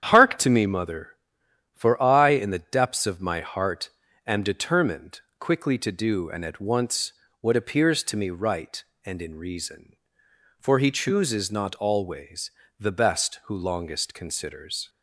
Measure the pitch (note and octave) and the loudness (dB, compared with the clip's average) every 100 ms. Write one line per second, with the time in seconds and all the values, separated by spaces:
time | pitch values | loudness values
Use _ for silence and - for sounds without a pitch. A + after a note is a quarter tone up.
0 | - A3 C4 - C3+ A#2+ G2+ F#2 F2 D#2+ | 8 8 8 6 4 4 4 0 -4 -8
1 | E2 _ _ _ _ _ _ _ A#2 B2 | -12 _ _ _ _ _ _ _ 2 4
2 | C3 C#3 C#3+ D3 G2+ F2+ - C3 B2+ - | 6 6 6 4 0 -4 -2 0 0 0
3 | G#2+ F2 F#2 E2+ - - F#2+ F2 - _ | -4 -4 -4 -4 -6 -4 -4 -4 -10 _
4 | _ _ - G#2 G2+ G2 - F3 D3 D2+ | _ _ -4 -2 -2 -4 0 2 2 -2
5 | - - _ _ - E3 D3+ B2+ A2 F2+ | -12 -20 _ _ -2 -2 0 -2 -2 -2
6 | A2 G2+ E2 E2 E2 - G2 A#2+ A#2+ - | -2 -2 -4 -8 -8 -8 -2 -2 0 -4
7 | - _ _ _ A2+ A#2 - C#3+ D#3+ D#3 | -6 _ _ _ 0 0 0 2 2 2
8 | - G#2+ G2 F2 G#2+ F2 - - - _ | -2 -4 -4 -2 -2 -2 -6 -16 -16 _
9 | - F2+ E2 D#2 F2+ F2 - - - _ | -12 -10 -10 -10 -10 -8 -10 -12 -20 _
10 | _ _ _ _ _ _ - C3+ C#3 C3+ | _ _ _ _ _ _ 2 4 2 0
11 | - G3+ D#3+ G#2+ F#2 G#2 G2 - G#2 G#2 | 0 0 0 -2 -4 -4 -4 -4 -2 -2
12 | F2+ D2 C#2+ E2 - _ _ _ G#2+ F#2 | -2 -10 -12 -14 -14 _ _ _ -6 2
13 | A2 E2 - - - G2 F2+ F2 E2 D2+ | 2 2 -4 -6 -10 -6 -4 -4 -6 -8
14 | - - E2 - D#2 D2 D#2 - - _ | -8 -10 -10 -8 -8 -12 -10 -10 -10 _